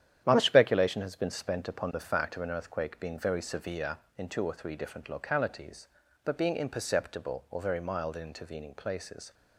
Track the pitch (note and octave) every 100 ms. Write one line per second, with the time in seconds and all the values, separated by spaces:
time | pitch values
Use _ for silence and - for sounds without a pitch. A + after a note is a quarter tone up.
0 | _ _ - A2+ - C3+ A2+ G2 F#2 G#2
1 | F#2+ - F2+ - - F2+ F2 - F#2 E2
2 | - F2 D#2 - F2 E2+ - - D#2 -
3 | F2+ E2 G2 F2+ - D#2+ F2 E2+ D2+ D#2
4 | _ - F2+ - F2 - E2 D2+ D2 -
5 | - D2 - D3 A#2 - C#2+ - - _
6 | _ _ - D3 E3+ E3 C#3+ A#2 - F2
7 | - F2 C#2+ C2 - F2 G2 F2 F2 F#2
8 | E2 E2+ D#2+ D#2 E2 D#2+ D2+ C#2 G#2+ F#2+
9 | - - - _ _